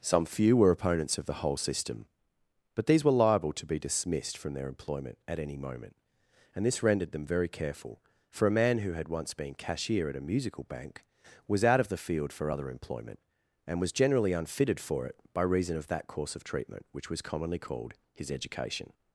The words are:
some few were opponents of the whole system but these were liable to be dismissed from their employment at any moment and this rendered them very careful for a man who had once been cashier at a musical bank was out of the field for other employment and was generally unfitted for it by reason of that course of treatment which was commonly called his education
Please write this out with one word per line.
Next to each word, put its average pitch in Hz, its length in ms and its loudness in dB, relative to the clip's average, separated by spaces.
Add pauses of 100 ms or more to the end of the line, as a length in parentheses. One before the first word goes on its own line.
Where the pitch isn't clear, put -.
some 82 220 4
few 107 320 4
were 98 140 8
opponents 85 480 0
of 71 80 -6
the - 180 -4
whole 71 120 0
system 62 500 -6 (720)
but 110 100 0
these 156 160 6
were 139 160 6
liable 104 340 6
to - 140 -8
be 76 140 0
dismissed - 560 -2
from 73 160 -8
their 67 160 -4
employment 67 580 -8
at 82 120 -4
any 71 180 -6
moment 64 400 -10 (580)
and 98 120 0
this - 160 0
rendered 101 300 4
them 76 120 -6
very 87 240 0
careful 71 540 -8 (260)
for - 180 2
a 104 120 4
man 117 220 4
who 101 120 -2
had 80 160 -6
once 80 240 -4
been 69 220 -8
cashier 85 560 -2
at 67 60 -8
a 67 40 -6
musical 92 440 -4
bank - 420 -12 (420)
was 101 160 4
out 123 160 8
of 120 80 0
the 92 80 -2
field 76 340 -2
for 76 200 -4
other 71 200 -2
employment 57 500 -10 (460)
and 87 140 -2
was 90 140 0
generally 127 400 4
unfitted 85 480 0
for 65 240 -2
it - 100 -10 (180)
by 87 100 2
reason 90 340 2
of 78 100 -6
that 85 200 -4
course - 280 -6
of - 80 -10
treatment - 480 -8
which - 180 -12
was 82 120 -4
commonly 82 380 -4
called 58 340 -8 (200)
his 67 160 -10
education - 640 -8 (240)